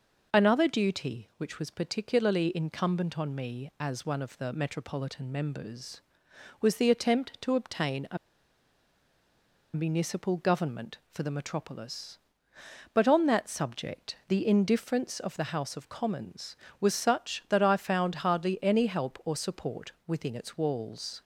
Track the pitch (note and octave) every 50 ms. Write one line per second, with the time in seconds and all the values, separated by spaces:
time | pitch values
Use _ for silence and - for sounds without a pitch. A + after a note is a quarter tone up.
0 | _ _ _ _ _ _ - G#3+ G3+ G#3 A3+ C4+ E4 D4+ - A3+ G#3 G3 F#3 -
1 | - C3+ A#2 A#2 G#2+ _ _ _ D#3+ - - - D#3+ - _ - E3+ - - A3
2 | G#3 - - A#3+ A3 G#3 G3 F3+ E3 E3+ - E3+ D#3+ D#3 - - F#3 F3+ F3+ F3
3 | F3 E3+ - D#3+ D#3 C#3+ C3+ C#3 B2+ A#2+ A#2+ B2 C3 D#3 _ _ D3+ C#3+ C3 A#2+
4 | - D#3 D3 C#3 C3+ B2 - _ C3+ B2 B2+ D#3 D3 C#3 - D3+ C#3 - - C#3
5 | C3+ C3+ - - C3+ B2+ C3+ C#3+ D3 D3 C3+ C3+ - G#2+ A#2 B2 B2+ - - -
6 | _ _ _ _ _ _ - - - - - _ - A3 G3+ - A#3+ A#3+ A#3 A#3
7 | - B3 A#3 B3+ C4+ - - _ - - C4 B3+ - - - - D#3+ C#3+ C3+ C3+
8 | C#3 - - F3 _ _ _ _ _ _ _ _ _ _ _ _ _ _ _ _
9 | _ _ _ _ _ _ _ _ _ _ _ _ _ _ - D3+ D#3+ D#3+ D#3+ E3
10 | E3+ - - F3+ - G3 F3+ E3 - F#3+ F3+ - F3 D3 A#2 A#2+ A#2 A2+ - -
11 | _ _ _ - D3 D3 C#3+ C#3+ - - - D#3 - - C3 B2 A2+ B2 - -
12 | - - - _ _ _ _ _ _ _ _ - - - - - - - _ A#3
13 | G#3 B3 D4 E4+ E4 D4 A#3 - - - - - D3+ A#2+ A2+ - - - - _
14 | _ - - - _ _ F#3+ G3 - A3+ G#3 G3+ G3 F#3 A3+ A3+ - - B3 B3
15 | B3+ - - - - - - - D3+ - - D#3 C#3+ - - C#3+ - _ - -
16 | A#3+ A3+ F#3 C3+ A2+ F#2 - - - - - _ - - - _ G3+ G3+ G3 -
17 | - A#3 A#3+ - - - - - - _ G#3 G3 G3+ G3 G3 G3 - - F#3+ F#3
18 | F3+ F3+ F3 D#3+ - F#3 F3 E3+ E3 F#3 F#3+ - - G3 G#3 A3+ A#3+ G#3+ F#3 E3+
19 | C3 C3 - - - D#3+ D#3 - - - D3 - - C#3 A#2 - - - _ _
20 | _ - E3 D#3 - C#3 A2+ A#2+ - - - - D#3+ D3+ C#3 A#2 A2 A2 A2+ A#2
21 | - - - - -